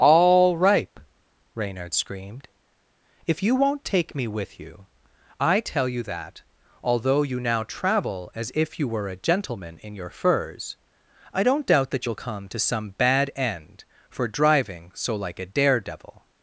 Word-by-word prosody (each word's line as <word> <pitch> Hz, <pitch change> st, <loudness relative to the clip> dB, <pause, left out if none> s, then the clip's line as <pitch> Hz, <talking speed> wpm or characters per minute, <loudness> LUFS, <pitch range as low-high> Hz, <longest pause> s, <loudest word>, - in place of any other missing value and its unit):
"All 180 Hz, +3 st, +8 dB
ripe!" 195 Hz, +4 st, +3 dB, 0.5 s
Reynard 95 Hz, -5 st, -6 dB
screamed, 100 Hz, +9 st, -3 dB, 0.8 s
"if 165 Hz, +4 st, -1 dB
you 235 Hz, +6 st, +4 dB
won't 275 Hz, +2 st, +1 dB
take 175 Hz, -5 st, 0 dB
me 130 Hz, -4 st, -2 dB
with 105 Hz, -3 st, -6 dB
you, 95 Hz, -, -16 dB, 0.5 s
I 185 Hz, +4 st, +4 dB
tell 135 Hz, -, -1 dB
you 120 Hz, -1 st, -4 dB
that 105 Hz, -, -9 dB, 0.4 s
although 130 Hz, +4 st, +2 dB
you 130 Hz, -3 st, -3 dB
now 115 Hz, -2 st, 0 dB
travel 90 Hz, -4 st, -2 dB
as 115 Hz, +2 st, -6 dB
if 155 Hz, +1 st, -1 dB
you 145 Hz, -, 0 dB
were 105 Hz, -4 st, -3 dB
a 95 Hz, -, -8 dB
gentleman 100 Hz, -, -2 dB
in 105 Hz, -1 st, -12 dB
your 90 Hz, -2 st, -8 dB
furs, -, -, -1 dB, 0.6 s
I 195 Hz, -, +1 dB
don't 270 Hz, +4 st, +2 dB
doubt 135 Hz, -2 st, +4 dB
that 130 Hz, -2 st, -3 dB
you'll 115 Hz, -, -2 dB
come 105 Hz, -4 st, -8 dB
to 115 Hz, -, -8 dB
some 110 Hz, -1 st, 0 dB
bad 130 Hz, +6 st, +3 dB
end 110 Hz, -, -4 dB, 0.3 s
for 125 Hz, -, -2 dB
driving 115 Hz, -, +2 dB
so 115 Hz, -, -2 dB
like 100 Hz, -4 st, -6 dB
a 95 Hz, -, -6 dB
daredevil." 130 Hz, +2 st, 0 dB
125 Hz, 160 wpm, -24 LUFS, 100-155 Hz, 0.8 s, All